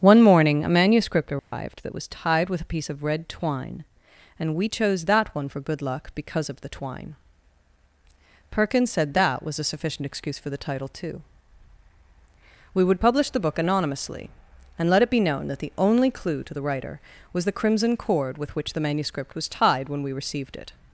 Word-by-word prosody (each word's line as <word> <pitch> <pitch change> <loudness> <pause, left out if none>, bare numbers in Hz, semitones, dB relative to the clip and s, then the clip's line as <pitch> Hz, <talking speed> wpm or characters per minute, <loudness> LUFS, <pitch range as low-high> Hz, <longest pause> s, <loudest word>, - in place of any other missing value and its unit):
One 210 +4 +11
morning 155 -7 +7
a - - -2
manuscript 180 -2 +4
arrived 140 -1 -8
that - - -9
was - - -8
tied 165 +2 +1
with 180 -3 -3
a - - -13
piece 160 -3 -4
of 145 0 -9
red 155 +2 -2
twine, 155 +1 -6 0.6
and 160 -1 -2
we 205 +6 0
chose 200 -6 0
that 215 +1 +3
one 140 -1 -4
for 140 - -9
good 150 +1 -5
luck 130 +1 -6
because 150 0 -5
of 140 - -15
the 140 - -11
twine. 140 +3 -10 1.4
Perkins 235 +3 +2
said 155 -8 -1
that 190 0 +3
was 155 -1 -6
a - - -3
sufficient 150 -1 -3
excuse 140 0 -7
for 145 - -9
the 140 - -5
title, 135 -1 -6
too. - - -10 1.5
We 185 - +5
would 185 0 +3
publish 250 +5 +4
the 255 - -1
book 155 -8 -2
anonymously, 165 -5 -1 0.5
and 170 +1 +1
let 190 - +7
it 240 - +4
be 240 -3 +4
known 155 -8 0
that 140 - -6
the 150 - -7
only 235 +7 +5
clue 170 - -4
to 165 - -14
the 145 - -6
writer 140 0 -5 0.3
was 180 0 -2
the 205 - 0
crimson 220 +3 +2
cord 145 - -1
with 150 0 -8
which 150 - -4
the 160 - -4
manuscript 145 -1 -4
was 160 - -2
tied 135 +2 +2
when 145 0 -5
we 140 - -5
received 135 0 -6
it. - - -15
160 Hz, 200 wpm, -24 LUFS, 145-190 Hz, 1.5 s, One